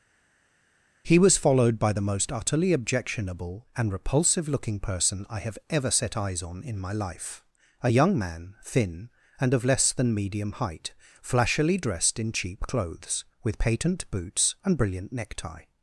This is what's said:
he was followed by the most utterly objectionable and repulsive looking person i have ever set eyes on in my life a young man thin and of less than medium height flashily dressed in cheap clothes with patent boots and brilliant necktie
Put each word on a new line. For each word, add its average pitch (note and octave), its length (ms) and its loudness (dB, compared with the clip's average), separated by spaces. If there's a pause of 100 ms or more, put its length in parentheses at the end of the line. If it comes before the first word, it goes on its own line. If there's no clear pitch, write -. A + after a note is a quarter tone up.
(1040)
he E3+ 140 8
was F#3+ 180 8
followed B2 400 4
by G#2+ 140 2
the G#2 100 -2
most G2+ 300 -2
utterly D3+ 400 0
objectionable G2+ 1040 -4
and A2+ 160 0
repulsive D3+ 560 0
looking A2+ 320 -2
person F#2 500 -2
i A2 80 -8
have G#2+ 180 -8 (140)
ever C3+ 220 0
set - 240 -2
eyes F#2+ 260 -4
on F2+ 220 -10
in A2+ 160 -6
my F#2 120 -6
life - 540 -8 (380)
a B2 60 4
young C#3+ 280 6
man F2 460 -6
thin F#2+ 460 -2 (300)
and C3 140 2
of A#2 100 0
less C3 280 2
than A#2+ 240 0
medium G#2 380 -2
height - 400 -6 (280)
flashily D3+ 560 2
dressed G#2 400 -2
in A2+ 140 -2
cheap F#2+ 300 -6
clothes - 640 -4 (200)
with G#2+ 160 -2
patent D#3+ 520 0
boots - 540 -2
and F#3 140 2
brilliant G2 340 -2
necktie G#2 520 -10 (180)